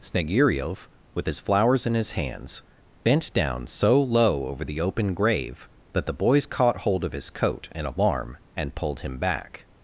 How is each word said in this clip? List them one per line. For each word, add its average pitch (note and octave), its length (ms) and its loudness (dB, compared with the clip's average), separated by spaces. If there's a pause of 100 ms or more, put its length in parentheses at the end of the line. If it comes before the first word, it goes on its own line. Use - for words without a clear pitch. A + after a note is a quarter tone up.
Snegiryov F2 840 0 (260)
with - 120 -4
his - 140 -2
flowers A2+ 460 2
in A#2 80 0
his A2+ 180 -2
hands - 520 -6 (400)
bent C#3 300 2
down B1+ 340 -2
so A#2+ 340 4
low A2+ 460 2
over C2+ 180 -6
the D2+ 160 -4
open F#2+ 340 0
grave E2+ 540 -2 (240)
that F2 140 0
the D2 80 -4
boys B2+ 320 4
caught - 320 2
hold F#2 260 0
of D#2 80 -4
his C#2 180 -4
coat - 440 -2
in D#2 120 -4
alarm C2 520 -2 (180)
and D2+ 180 -4
pulled D2 260 -4
him C2 180 -6
back. - 480 -4 (180)